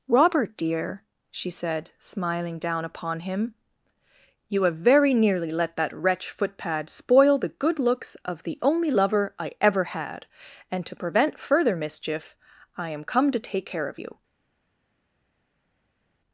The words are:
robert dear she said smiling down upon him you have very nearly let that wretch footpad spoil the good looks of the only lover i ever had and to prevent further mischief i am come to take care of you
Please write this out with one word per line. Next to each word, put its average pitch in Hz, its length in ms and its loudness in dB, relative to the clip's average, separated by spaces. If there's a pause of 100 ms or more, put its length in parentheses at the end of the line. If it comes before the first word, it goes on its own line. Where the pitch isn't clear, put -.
robert 277 500 4
dear 165 460 -4 (260)
she - 220 -6
said 160 480 -6
smiling 170 580 -4
down 165 260 -4
upon 165 360 -6
him 190 340 -4 (960)
you 196 140 2
have 170 140 2
very 269 360 4
nearly 190 380 2
let 165 240 -2
that 160 180 -2
wretch 180 360 -2
footpad 156 600 -4
spoil 277 480 6
the 190 120 -2
good 320 280 -2
looks 247 380 -2 (100)
of 170 180 -8
the - 180 -6
only 320 280 2
lover 202 480 2
i 160 140 -6 (100)
ever 196 240 4
had 143 400 -8 (460)
and 185 160 -4
to - 80 -10
prevent 185 440 0
further 277 360 2
mischief 156 600 -6 (420)
i 170 120 -6
am 151 140 -8
come 269 280 2
to - 80 -2
take - 280 -4
care 151 220 -6
of - 120 -10
you - 200 -12 (2250)